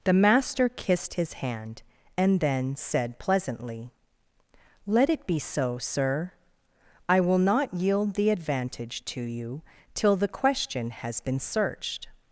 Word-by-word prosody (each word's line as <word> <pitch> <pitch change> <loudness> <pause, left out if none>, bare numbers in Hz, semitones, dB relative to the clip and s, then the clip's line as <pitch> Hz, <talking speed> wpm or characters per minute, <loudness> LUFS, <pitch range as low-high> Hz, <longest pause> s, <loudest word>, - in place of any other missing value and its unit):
The 185 - +4
master 255 +7 +5
kissed 195 -7 -1
his 170 -3 -2
hand, 115 -3 -7 0.3
and 190 0 +4
then 135 -3 0
said 120 -4 -3
pleasantly. 120 - -2 1.0
Let 235 +8 +4
it 320 - -1
be 170 -5 0
so, 125 -4 -2
sir, 140 +7 -2 0.7
I 185 +1 +6
will 185 0 +4
not 225 +6 +2
yield 195 +3 +1
the 205 +2 +3
advantage 130 - -3
to 125 - -5
you 120 +4 -7 0.3
till 205 -2 +4
the 200 +2 +1
question 145 - 0
has 115 0 -6
been 130 +2 -3
searched. 215 +9 -3
170 Hz, 135 wpm, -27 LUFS, 125-200 Hz, 1.0 s, I